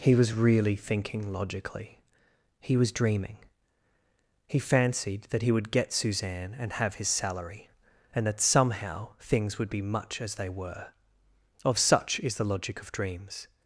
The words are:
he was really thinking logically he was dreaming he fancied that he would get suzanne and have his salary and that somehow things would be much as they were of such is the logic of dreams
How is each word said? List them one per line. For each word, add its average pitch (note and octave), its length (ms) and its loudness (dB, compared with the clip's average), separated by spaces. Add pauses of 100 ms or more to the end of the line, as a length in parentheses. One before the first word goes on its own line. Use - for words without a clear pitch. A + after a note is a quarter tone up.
he B2+ 140 8
was A#2 180 4
really A2 440 4
thinking G#2 540 -4
logically F#2+ 680 -8 (580)
he C3 200 0
was A#2+ 120 4
dreaming G#2+ 460 0 (1080)
he - 120 -2
fancied B2 680 2
that A2+ 140 -2
he A#2 100 4
would A2 180 2
get B2 220 0
suzanne F#2+ 680 -4
and A2+ 140 -6
have G#2 220 -2
his G2+ 160 -6
salary F#2 580 -6 (460)
and A#2 100 0
that G#2+ 140 0
somehow G#2+ 720 2 (100)
things G#2+ 400 -2
would A2 100 -2
be G2+ 140 -4
much G#2 380 -6
as G#2+ 160 -8
they G2 120 -6
were F#2 440 -10 (720)
of C3 160 2
such - 420 4
is A#2+ 160 -4
the - 80 -2
logic G2 340 -4
of - 140 -14
dreams F#2+ 540 -8 (180)